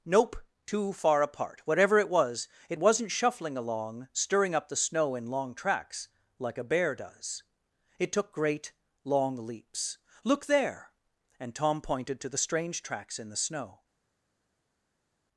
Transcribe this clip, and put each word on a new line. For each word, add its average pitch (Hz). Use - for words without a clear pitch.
"Nope. 196
Too 202
far 147
apart. -
Whatever 190
it 190
was, 131
it 165
wasn't 208
shuffling 160
along 117
stirring 190
up 151
the 143
snow 151
in 117
long 131
tracks, -
like 120
a 123
bear 156
does. -
It 180
took -
great, 151
long 135
leaps. -
Look 277
there," 247
and 123
Tom 151
pointed 131
to 131
the 131
strange 165
tracks -
in 110
the 107
snow. 131